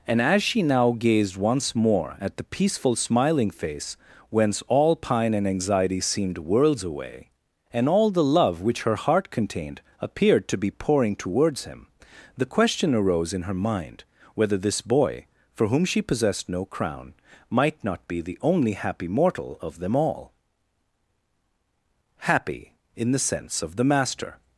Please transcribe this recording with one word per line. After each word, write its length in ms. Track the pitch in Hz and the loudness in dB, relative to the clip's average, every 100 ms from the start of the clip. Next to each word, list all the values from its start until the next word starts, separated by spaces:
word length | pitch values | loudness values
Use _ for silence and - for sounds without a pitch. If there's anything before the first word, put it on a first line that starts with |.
| - | 0
And 140 | 117 | 0
as 200 | 123 196 | 4 2
she 220 | - - | 2 0
now 320 | 160 131 120 120 | 2 4 4 4
gazed 400 | 117 110 101 95 | 2 4 2 0
once 380 | 104 131 - | 0 0 -2
more 420 | 113 110 98 69 - | 2 2 2 0 -6
at 160 | 95 - | -8 -6
the 80 | |
peaceful, 500 | - - 190 - 135 | -12 -2 -2 0 0
smiling 560 | 113 - 117 143 160 104 | 0 0 2 2 2 0
face, 460 | - 80 73 - - - - _ | -4 -8 -8 -12 -14 -20 -20 _
whence 320 | 110 107 98 - | 0 2 0 0
all 260 | 131 156 | 2 4
pine 400 | 165 - 117 113 | 0 0 0 2
and 120 | 107 98 | 0 0
anxiety 540 | 95 92 98 92 92 | -2 0 2 2 -2
seemed 380 | - - 95 90 | -4 -4 -4 -6
worlds 460 | 80 107 151 135 | 0 2 2 0
away, 460 | 92 73 64 60 - _ _ _ _ | -6 -8 -12 -14 -20 _ _ _ _
and 160 | 120 127 | -2 2
all 220 | 190 220 | 2 2
the 140 | 180 | 2
love 380 | 139 160 120 85 | 4 4 4 2
which 200 | 104 120 | -2 0
her 140 | 117 110 | -2 0
heart 340 | - 170 - | 2 0 0
contained 500 | - 104 - 73 69 _ _ | -4 -4 -4 -8 -12 _ _
appeared 460 | 107 - 208 131 - | -10 2 4 4 2
to 80 | 101 | -2
be 140 | 98 | -2
pouring 460 | - - 147 113 98 | -2 0 2 2 -2
towards 480 | - 98 160 135 | -4 0 0 0
him, 240 | - 64 - _ - - - - | -12 -16 -20 _ -20 -20 -20 -6
the 100 | 127 | -2
question 480 | - 226 - 175 | 2 2 2 0
arose 380 | 117 95 85 85 | 2 2 2 0
in 100 | 92 | -4
her 120 | 87 | -4
mind 500 | 92 107 101 69 55 - _ - | -2 -2 -2 -6 -16 -20 _ -12
whether 220 | - 107 101 | 0 0 2
this 240 | 101 - | 0 -2
boy, 440 | - 135 104 60 - _ _ | 0 2 2 -4 -14 _ _
for 140 | - 107 | -2 0
whom 180 | 135 | 2
she 160 | 185 220 | 2 0
possessed 480 | - 123 110 92 - | -2 0 0 0 -6
no 160 | 90 | -6
crown, 480 | 98 - 92 67 65 _ _ - _ | -6 -6 -6 -6 -16 _ _ -20 _
might 320 | 120 147 151 | 0 0 -2
not 240 | 104 87 - | -6 -6 -6
be 140 | 85 | -6
the 180 | 82 - | -6 -2
only 320 | 143 180 113 | 0 2 0
happy 360 | 101 104 - 85 | -2 -6 -6 -4
mortal 500 | 110 175 - 64 - | 0 0 0 -12 -10
of 180 | 82 80 | -12 -8
them 180 | 90 131 | -2 0
all 360 | 156 - 64 _ _ _ _ _ _ _ _ _ _ _ _ _ _ _ _ _ _ _ | -2 -4 -14 _ _ _ _ _ _ _ _ _ _ _ _ _ _ _ _ _ _ _
happy 520 | - 151 - 62 - _ _ - | 0 0 0 -10 -14 _ _ -4
in 160 | 117 | 0
the 60 | 131 | 0
sense 440 | - 78 - - | 0 -4 -6 -8
of 140 | 80 95 | -6 0
the 80 | |
master. 540 | 131 143 131 - 90 - _ | 2 2 0 -4 -12 -14 _